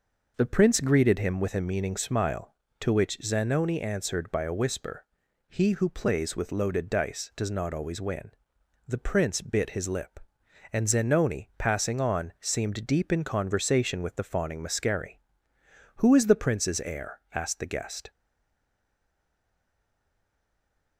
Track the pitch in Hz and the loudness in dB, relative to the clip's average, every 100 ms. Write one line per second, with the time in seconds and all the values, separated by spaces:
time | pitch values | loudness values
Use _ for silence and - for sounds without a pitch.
0 | _ _ _ - 123 - 220 233 135 139 | _ _ _ -4 0 6 6 4 4 6
1 | 120 95 95 92 95 101 90 95 95 95 | 6 4 2 0 0 0 -2 -2 -2 -4
2 | - 123 87 60 - _ _ _ - 107 | -2 0 0 -2 -10 _ _ _ 2 2
3 | 98 - 107 107 110 143 165 165 107 101 | 2 -2 -2 0 2 0 0 -2 -2 -4
4 | - 90 82 80 80 90 127 - - - | -2 -4 -2 -4 -2 -2 -2 -2 -10 -12
5 | _ _ _ _ _ - 196 190 180 - | _ _ _ _ _ 0 0 2 -2 0
6 | 220 85 80 - 87 98 101 90 87 104 | -2 0 -2 -4 -4 -2 0 -2 0 -2
7 | 80 - - - 104 101 85 78 78 90 | -2 -6 -12 -6 -4 -2 -4 -4 -6 -6
8 | 98 90 - _ _ _ _ _ - 123 | -6 -6 -10 _ _ _ _ _ -8 -6
9 | - 202 135 - - 110 - - 95 92 | -2 0 0 -2 -2 -2 0 -4 -4 -4
10 | - - - _ _ _ - 113 107 113 | -6 -16 -20 _ _ _ -6 -2 2 2
11 | 113 156 151 71 - _ 113 107 - 123 | 4 4 4 0 -10 _ 0 0 0 0
12 | 131 95 85 - - - 107 104 110 147 | 0 0 -2 -8 -4 -2 -2 -2 0 0
13 | 185 165 156 110 98 98 - 135 120 92 | 2 -2 0 -2 0 0 2 2 2 -4
14 | 85 - 101 92 80 80 82 - 113 95 | -4 -6 -4 -4 -4 -6 -6 -4 -2 -2
15 | - - _ _ _ _ _ - - - | -6 -16 _ _ _ _ _ -20 -20 2
16 | 233 269 214 208 - 107 - 80 76 76 | 6 6 8 4 4 0 -2 -4 -6 -8
17 | - - _ - 85 - 85 - - - | -10 -14 _ -8 -6 -8 -6 -6 -6 -12
18 | - _ _ _ _ _ _ _ _ _ | -14 _ _ _ _ _ _ _ _ _
19 | _ _ _ _ _ _ _ _ _ _ | _ _ _ _ _ _ _ _ _ _
20 | _ _ _ _ _ _ _ _ _ | _ _ _ _ _ _ _ _ _